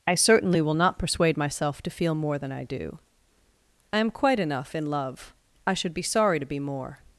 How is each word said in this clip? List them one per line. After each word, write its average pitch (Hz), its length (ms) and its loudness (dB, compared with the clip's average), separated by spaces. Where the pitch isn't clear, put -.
I 180 80 2
certainly 175 460 6
will 151 120 2
not 175 260 2
persuade 165 380 2
myself 147 460 -2
to 180 80 -6
feel 165 240 -2
more 151 240 -2
than 139 140 -8
I 131 120 -8
do. 123 340 -8
I 208 60 0
am 220 120 2
quite 262 300 2
enough 143 340 -4
in 156 160 -4
love. 135 440 -6
I 190 80 0
should 175 200 -4
be 185 80 -6
sorry 202 380 2
to 139 60 -6
be 139 140 -6
more.'" 139 400 -8